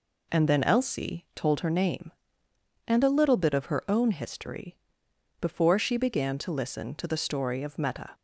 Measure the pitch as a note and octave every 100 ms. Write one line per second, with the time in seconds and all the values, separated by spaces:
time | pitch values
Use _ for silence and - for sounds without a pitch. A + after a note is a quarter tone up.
0 | _ _ _ D#3+ D3+ D3 - G#3+ C4 -
1 | - E3 _ - D3+ D3 E3+ E3+ F#3+ C3+
2 | - _ _ _ _ _ _ _ - A#3
3 | C4+ C#4 D4 A#3 E3 C#3 - D3 - G#3+
4 | A#3+ D3+ C3+ - - B2+ - _ _ _
5 | _ _ _ _ E3+ - E3 G3+ - A#3+
6 | B3 D#3 C3+ C#3 - C#3+ B2 - A2 D3+
7 | D#3+ D#3 - C#3 C3 B2+ C#3+ - C#3+ -
8 | - -